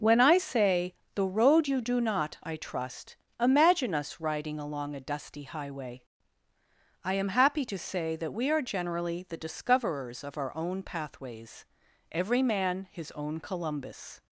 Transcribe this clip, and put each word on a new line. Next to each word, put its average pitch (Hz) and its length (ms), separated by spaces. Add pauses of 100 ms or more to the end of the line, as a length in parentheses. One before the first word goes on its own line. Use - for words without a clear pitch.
When 220 180
I 294 200
say 190 560 (180)
the 196 140
road 269 400
you 269 120
do 247 220
not, 196 400
I 160 140
trust, - 640 (220)
imagine 269 540
us 147 260
riding 151 380
along 147 380
a 139 40
dusty 147 440
highway. 135 580 (1000)
I 185 100
am 196 140
happy 262 380
to 196 120
say 165 380
that 160 180
we 240 160
are 311 140
generally 175 640
the 165 80
discoverers 160 880
of 143 160
our 139 180
own 180 240
pathways. 127 840 (460)
Every 208 300
man 190 500
his 165 200
own 151 300
Columbus. 151 800 (180)